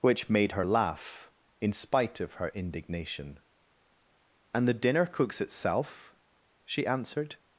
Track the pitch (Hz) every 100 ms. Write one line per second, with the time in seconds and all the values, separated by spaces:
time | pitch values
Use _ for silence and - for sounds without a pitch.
0 | 127 117 - 107 101 95 90 113 95 78
1 | - - - _ _ _ 107 98 - 135
2 | 117 - 87 - 87 104 90 82 78 87
3 | 78 - 71 73 _ _ _ _ _ _
4 | _ _ _ _ _ 117 123 113 123 151
5 | 175 - 123 - - - 95 95 147 -
6 | - _ _ _ _ _ - - 135 131
7 | 113 151 151 - _